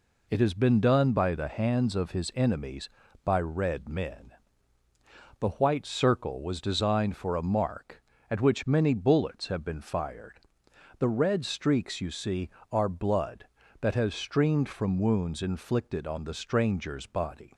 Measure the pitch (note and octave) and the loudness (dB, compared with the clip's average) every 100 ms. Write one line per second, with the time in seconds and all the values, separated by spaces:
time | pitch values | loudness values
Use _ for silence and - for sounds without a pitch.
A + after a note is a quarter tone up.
0 | _ _ _ G#2 A2+ F2+ B2+ A#2 A#2+ C3+ | _ _ _ 0 2 2 4 4 6 4
1 | C#3 G#2 F#2 D#2+ D2+ - A2+ B2 B2 F#2+ | 4 2 0 0 -4 -2 0 2 0 0
2 | F2 F#2 E2+ - B2+ E2 C#2 C2+ - _ | -2 -2 -4 0 0 0 -4 -10 -14 _
3 | _ - - F#2+ E2 D#2+ F#2+ D2 C#2 E2 | _ -8 0 0 0 -2 -2 -2 -6 -6
4 | E2 C2 C2 - _ _ _ _ _ _ | -6 -8 -20 -20 _ _ _ _ _ _
5 | _ - - - G#2+ - C#3 D3+ - - | _ -20 -20 -4 -4 2 2 2 -4 2
6 | B2+ A#2+ - C2 D#2 F2+ G2 F2+ G#2+ G#2+ | 4 4 -2 -6 -6 -4 -2 0 2 2
7 | G#2+ F2+ F#2 E2+ E2+ G#2+ F#2 - - - | 0 -2 -2 -2 0 0 0 -4 -18 -20
8 | _ _ _ A2 C3+ - B2+ D3+ D#3 A#2 | _ _ _ 2 2 2 0 2 2 2
9 | G2 D#3 G2+ - - F2+ D#2 D#2 - F2+ | 4 4 2 -8 -6 -6 -4 -8 -6 -4
10 | D2 B1 A2 - _ _ _ _ - - | -4 -10 -20 -20 _ _ _ _ -20 -4
11 | B2 A2+ E3+ G3+ B2+ - D3 C#3 - - | -2 2 0 0 -4 -2 2 2 0 -8
12 | F2+ - G#2+ F#2 F2 - - A2+ G#2 E2+ | -6 -6 -4 -4 -4 -10 -4 0 0 -2
13 | G#2 G#2 C2 - - _ _ - A2 A#2+ | 0 0 0 -10 -20 _ _ -4 0 2
14 | A2 - - C#3+ D3+ D3+ C3+ - G2+ F#2 | 0 -2 -4 2 2 2 0 -2 0 2
15 | A2 G#2+ F2 D#2 F#2+ F2+ - A#2+ - E2+ | 4 2 0 -2 -4 -4 -2 -4 -2 -6
16 | D2+ D#2+ D#2+ D#2+ - A#2+ A2+ F#2+ D#2 C#2 | -4 -6 -6 -10 -2 2 2 0 -4 -10
17 | - F#2+ D#2+ - - | -6 -4 -4 -8 -20